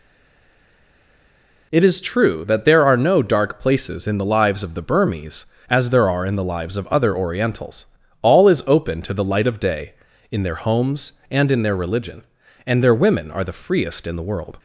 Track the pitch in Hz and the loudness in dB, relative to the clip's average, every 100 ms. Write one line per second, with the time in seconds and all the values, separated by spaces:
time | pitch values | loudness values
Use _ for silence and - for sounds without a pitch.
0 | _ _ _ _ _ _ _ _ _ _ | _ _ _ _ _ _ _ _ _ _
1 | _ _ _ _ _ _ _ 160 190 175 | _ _ _ _ _ _ _ 4 4 2
2 | - 247 196 80 92 110 156 160 139 123 | -4 0 0 0 -2 0 4 6 6 4
3 | 147 190 110 104 104 - 131 135 - 85 | 2 0 2 0 0 -2 0 0 -2 -6
4 | 107 101 98 107 104 98 95 82 82 156 | -4 -4 0 2 2 0 -6 -10 -2 0
5 | 196 82 78 - - _ - 127 123 127 | 0 -4 -10 -14 -16 _ -2 -2 2 2
6 | 101 90 95 101 90 85 82 98 90 - | 2 0 -2 -2 -4 -4 -6 -8 -2 0
7 | 117 92 90 87 113 - - - - _ | 0 0 -4 -2 -4 -4 -12 -14 -20 _
8 | _ _ 113 151 202 156 - 151 - 82 | _ _ 4 6 6 4 2 0 2 -8
9 | - 98 98 98 120 110 98 78 73 _ | -6 -4 -2 0 -2 -2 -4 -4 -10 _
10 | _ _ _ 104 95 80 110 113 127 147 | _ _ _ -6 -4 -4 -2 0 0 -4
11 | - _ _ 135 143 127 107 95 87 117 | -6 _ _ -2 0 0 0 -2 -2 -4
12 | 98 - _ _ _ _ - 123 123 113 | -6 -16 _ _ _ _ -2 2 4 4
13 | 202 120 78 80 92 - - 180 85 - | 4 2 -4 -6 -6 -8 -4 -2 -2 -6
14 | 85 85 87 98 76 - | -8 -8 -6 -6 -8 -14